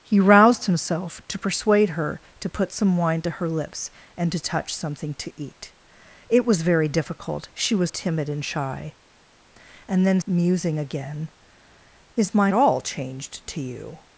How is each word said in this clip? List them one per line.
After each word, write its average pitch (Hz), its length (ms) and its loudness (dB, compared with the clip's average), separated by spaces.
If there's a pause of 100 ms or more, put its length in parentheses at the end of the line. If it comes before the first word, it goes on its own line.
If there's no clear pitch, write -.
He 202 160 2
roused 202 460 8
himself 170 640 -2
to - 100 -8
persuade 208 520 2
her 151 300 -4 (200)
to - 100 -6
put - 220 -2
some 190 260 2
wine 165 240 0
to 165 100 -4
her 165 180 -4
lips, - 400 -6 (260)
and 175 160 -2
to 170 80 -4
touch - 340 -6
something 147 420 -8
to - 200 -12
eat - 360 -14 (580)
it 240 160 4
was 196 160 2
very 160 260 2
difficult, 151 680 -6
she - 180 -2
was 180 160 0
timid 160 420 -4
and 147 160 -6
shy 143 500 -8 (960)
and 185 180 2
then 190 180 4
musing 175 540 0
again: 147 500 -8 (880)
'Is 208 200 0
my 202 160 4
all 196 280 4
changed - 680 -10
to - 120 -8
you? 120 380 -10 (180)